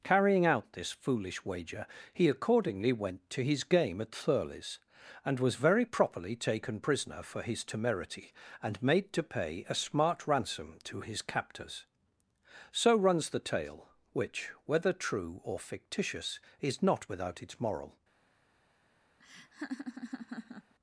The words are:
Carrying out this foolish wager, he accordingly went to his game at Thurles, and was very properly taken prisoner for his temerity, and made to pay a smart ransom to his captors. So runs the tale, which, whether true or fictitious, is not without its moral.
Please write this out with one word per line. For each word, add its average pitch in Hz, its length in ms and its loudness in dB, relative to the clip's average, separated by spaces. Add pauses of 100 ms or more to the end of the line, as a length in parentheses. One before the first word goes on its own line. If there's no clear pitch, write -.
Carrying 196 420 6
out 139 280 2
this 87 180 -6
foolish 104 540 -2
wager, 95 400 -6 (280)
he 175 140 4
accordingly 127 640 2
went 101 380 -2
to 135 140 -4
his 135 200 0
game 127 380 4
at - 140 -8
Thurles, 80 640 -2 (440)
and 135 160 -2
was 127 160 4
very 196 300 6
properly 117 520 0
taken 110 440 -2
prisoner 87 420 -2
for - 200 -6
his 110 220 -4
temerity, 107 680 -4 (320)
and 110 180 -4
made 160 320 2
to 165 100 0
pay 87 440 -6
a - 80 -4
smart 156 500 0
ransom 90 580 -2
to 104 180 -10
his 104 200 -8
captors. - 640 -8 (840)
So 233 240 6
runs 185 340 4
the 123 100 -2
tale, 78 500 -4 (240)
which, - 380 -4 (140)
whether 165 280 2
true 87 500 -4
or 104 160 -6
fictitious, - 800 -6 (200)
is 139 220 -2
not 185 280 2
without 90 320 -6
its - 180 -16
moral. 87 400 -4 (2750)